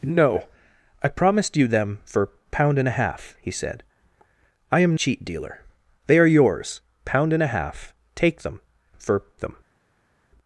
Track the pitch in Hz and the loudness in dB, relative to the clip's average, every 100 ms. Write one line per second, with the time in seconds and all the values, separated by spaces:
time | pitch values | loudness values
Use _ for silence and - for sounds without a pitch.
0 | 135 170 143 98 - _ _ _ _ _ | -2 2 2 0 -6 _ _ _ _ _
1 | 143 - 185 208 - 151 123 110 101 101 | -6 0 2 2 -2 0 2 0 -2 -8
2 | - 107 101 _ _ - 147 139 131 123 | -4 -2 -2 _ _ 0 0 2 0 -2
3 | 104 - - - - - - - _ _ | -4 -6 -18 -12 -10 -8 -10 -10 _ _
4 | _ _ _ _ _ _ _ 151 180 160 | _ _ _ _ _ _ _ 2 2 0
5 | 135 - - 80 67 - - _ _ _ | -2 -4 -8 -10 -10 -16 -20 _ _ _
6 | - 160 165 156 120 80 - - _ _ | 2 4 6 6 4 2 -10 -16 _ _
7 | - 131 160 160 151 104 71 - - _ | -4 -2 0 0 -2 -2 -6 -10 -20 _
8 | _ - 170 - - 107 _ _ _ _ | _ -2 -2 0 -12 -14 _ _ _ _
9 | - 101 _ _ - - _ _ _ _ | -2 -2 _ _ -12 -12 _ _ _ _
10 | _ _ _ _ | _ _ _ _